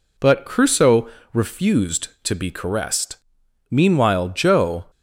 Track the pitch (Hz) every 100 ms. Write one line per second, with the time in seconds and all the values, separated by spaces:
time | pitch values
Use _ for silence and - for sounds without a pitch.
0 | _ _ 135 139 - - 277 - 143 117
1 | 117 - _ 117 104 - 196 170 90 85
2 | - _ - 92 92 - 90 104 73 -
3 | - - _ _ _ _ _ 123 190 165
4 | 113 92 90 90 175 190 85 85 - _